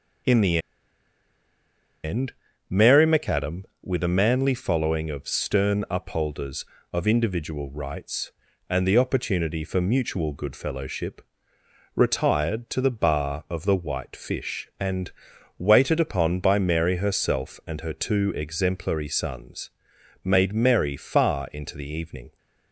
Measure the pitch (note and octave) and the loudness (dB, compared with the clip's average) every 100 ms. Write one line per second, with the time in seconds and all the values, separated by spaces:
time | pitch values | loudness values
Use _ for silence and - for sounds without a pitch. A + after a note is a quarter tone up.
0 | _ _ - A#2+ G2 E2 - _ _ _ | _ _ 2 4 4 2 -2 _ _ _
1 | _ _ _ _ _ _ _ _ _ _ | _ _ _ _ _ _ _ _ _ _
2 | D#2 A2 C3 - _ _ _ F#2 A2+ C#3+ | -4 -2 -4 -8 _ _ _ 4 6 6
3 | D#3+ D#3+ - D2 C#2+ F2 F#2+ _ - F2 | 6 2 0 -2 -2 -8 -12 _ -4 -2
4 | F2 F2+ G#2+ B2+ C3+ B2+ - E2 D#2+ D#2+ | 2 2 2 2 0 -2 0 0 0 -2
5 | D#2 C#2+ - - - G2+ G2+ G2+ - F2+ | -4 -6 -6 -6 0 0 2 0 -2 -6
6 | - E2+ D#2 D2 C#2 C#2 - - _ F2 | -4 -4 -4 -4 -8 -8 -14 -20 _ -2
7 | G2 A#2 F2+ F2 D#2 D2+ C#2 C#2+ C#2 D#2 | 2 2 2 -2 -4 -6 -6 -6 -6 -8
8 | - - - _ _ _ _ F#2 F#2 G#2+ | -8 -10 -10 _ _ _ _ 0 4 4
9 | B2+ C3 - F#2 E2 E2 D#2 F#2 F2+ C3 | 4 -2 0 0 0 -4 -2 0 2 0
10 | A#2+ F#2+ D#2 C#2+ C#2+ - D#2 C2+ C2+ - | 0 -2 -2 -2 -8 -4 -6 -4 -6 -6
11 | F2+ - _ _ _ _ _ _ _ - | -8 -8 _ _ _ _ _ _ _ 0
12 | A#2+ - D3 D#2+ D#2 A2 A#2+ - C3 A#2+ | 2 2 0 2 0 -2 -4 -2 0 2
13 | E2 D2+ C#2+ D2 - E2+ F#2 F#2+ E2+ C2+ | 2 2 0 -6 -6 -4 0 0 0 -6
14 | B1+ - - E2 - - - _ F#2+ F#2 | -8 -16 -6 -6 -4 -10 -14 _ -4 -2
15 | F2+ - - - - _ F#2 A2+ C3+ E3 | -4 -10 -20 -20 -20 _ 6 6 6 0
16 | E3 F#2+ E2 F2+ F#2 G2+ F2+ E2 E2+ F2 | 0 2 2 2 2 2 2 2 2 0
17 | G2+ - - C#2 C#2 - - D#2 E2 D#2 | -2 -2 -2 -2 -4 -12 -8 -6 -6 -6
18 | - G#2 G2+ - D2+ - F#2 F2+ - D#2+ | -2 0 0 -2 -6 -2 -2 0 -2 -2
19 | D2 - D2+ B1 A1+ - - _ _ _ | -2 -4 -4 -8 -12 -16 -18 _ _ _
20 | _ _ F#2 F#2+ F#2+ G#2 B2+ A2 D2 C#2 | _ _ 2 2 2 2 2 2 0 -4
21 | - C#3+ A#2+ C#2+ C2+ D2 C#2+ D2 C#2+ D#2 | -2 0 2 0 -6 -8 -10 -8 -6 -6
22 | E2 B1+ B1 _ _ _ _ | -6 -10 -14 _ _ _ _